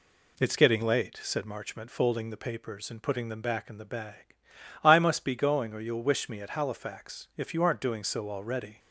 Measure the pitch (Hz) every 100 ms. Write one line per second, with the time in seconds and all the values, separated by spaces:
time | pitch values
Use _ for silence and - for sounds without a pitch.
0 | _ _ _ _ 131 - 139 110 113 120
1 | - - - 117 104 104 104 - 113 -
2 | 123 117 113 107 131 117 - 101 - 113
3 | - 123 113 110 117 110 - 107 107 117
4 | 107 - _ _ _ - - - 156 165
5 | 170 - - 120 143 147 113 107 113 117
6 | 120 135 - 107 101 156 143 120 110 101
7 | - - - - 135 165 175 127 131 110
8 | 101 123 104 101 107 127 104 113 _